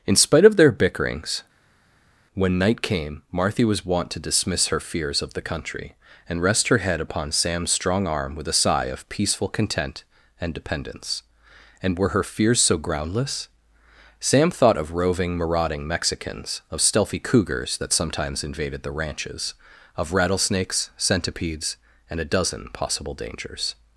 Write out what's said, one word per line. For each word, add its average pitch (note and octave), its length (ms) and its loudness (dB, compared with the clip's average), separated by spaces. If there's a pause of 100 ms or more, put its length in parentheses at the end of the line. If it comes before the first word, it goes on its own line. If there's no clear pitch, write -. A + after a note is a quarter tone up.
In G2+ 80 4
spite D#3 300 8
of G#3+ 120 10
their D3+ 140 8
bickerings, - 720 -2 (920)
when F#2 220 2
night G#2 240 4
came D2+ 400 -4 (100)
Marthy G2+ 340 2
was G#2 200 0
wont F2 260 0
to F2 80 -8
dismiss E2 480 0
her D#2 120 -2
fears D2 420 -4
of - 120 -8
the - 80 -6
country, - 520 -8 (340)
and E2+ 140 -2
rest G2+ 280 2
her C3 80 6
head F2 240 0
upon D#2 300 -4
Sam's E2+ 400 -2
strong F#2 360 0
arm D2 260 -2
with D2+ 140 -8
a D#2+ 60 -2
sigh D2 320 2
of B1+ 240 -8
peaceful - 400 -2
content E2+ 540 -4 (360)
and E2 140 -4
dependence. - 680 -8 (580)
And F#2 160 0
were G2 120 2
her F#2 140 2
fears A2+ 380 2
so F2+ 160 4
groundless? E2 720 -4 (720)
Sam D3+ 300 4
thought G#2+ 260 6
of D#2 140 -6
roving, F2 460 0
marauding E2 480 0
Mexicans, - 760 -6 (100)
of D#2+ 100 -4
stealthy - 400 2
cougars C#2 580 2
that - 140 -4
sometimes D2 520 -2
invaded C#2+ 400 -6
the C#2+ 80 -6
ranches, - 640 -6 (420)
of E2 180 -4
rattlesnakes, F#2 840 0
centipedes, E2+ 800 -2 (340)
and E2 100 -6
a D#2 80 -6
dozen E2 440 -2
possible - 420 -6
dangers. - 600 -10 (220)